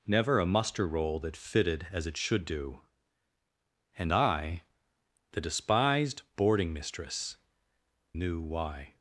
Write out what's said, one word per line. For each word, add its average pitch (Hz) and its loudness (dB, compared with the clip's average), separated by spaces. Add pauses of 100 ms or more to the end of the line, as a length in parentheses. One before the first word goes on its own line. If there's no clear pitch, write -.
Never 113 4
a 87 4
muster 101 2
roll 80 0
that 80 -6
fitted 85 0
as 85 -2
it 82 -6
should 101 -2
do! 71 -6 (1160)
And 85 -2
I, 85 0 (680)
the - -4
despised 139 0 (120)
boarding 101 4
mistress, - -8 (800)
knew 87 -2
why! 78 -6